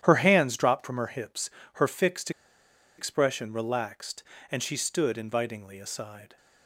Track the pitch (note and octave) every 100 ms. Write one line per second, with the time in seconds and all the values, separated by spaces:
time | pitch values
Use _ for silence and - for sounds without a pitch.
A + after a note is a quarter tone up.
0 | - C#3 E3+ G3 C3+ A2+ C3 B2+ - B2
1 | A#2 - G#2+ - - - - - C#3 -
2 | F3+ F3+ - - _ _ _ _ _ _
3 | - - C3+ - A2 A2+ A2+ B2 G#2+ -
4 | - - _ - - C3 - C#3+ - -
5 | C#3+ A2+ A2 A#2 A#2 A2 G2 G2 G2 -
6 | G#2+ G#2 G#2 - _ _